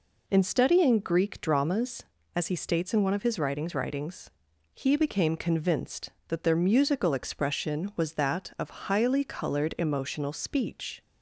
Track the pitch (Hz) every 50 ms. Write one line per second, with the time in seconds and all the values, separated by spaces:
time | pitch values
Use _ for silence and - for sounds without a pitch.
0 | _ _ _ _ _ _ 202 190 190 - - - 247 269 339 370 359 262 233 214
1 | 214 - 175 180 196 208 - - - - 151 139 143 156 185 214 247 254 - -
2 | - _ _ _ _ _ _ 135 - - 180 160 - - 180 165 180 - - 214
3 | 196 190 196 202 - 240 220 - 151 135 139 143 151 175 - 143 131 131 139 139
4 | 147 165 - - - - _ _ _ _ _ _ _ _ _ - - 262 285 285
5 | 311 294 - 202 175 160 160 156 - 175 165 160 151 180 165 120 143 - - -
6 | - - _ _ _ - 170 165 - 170 165 165 175 190 214 262 285 - - -
7 | - 170 139 127 - - - - 151 143 143 - - 151 147 151 175 202 - -
8 | 165 156 - - 143 135 147 185 _ - - - 156 - - - - - 196 208
9 | 233 254 262 285 277 - - - 170 147 143 147 147 160 - - 170 151 143 139
10 | 135 - - - 143 139 147 - - - - 277 233 160 - - - - - -
11 | _ _ _ _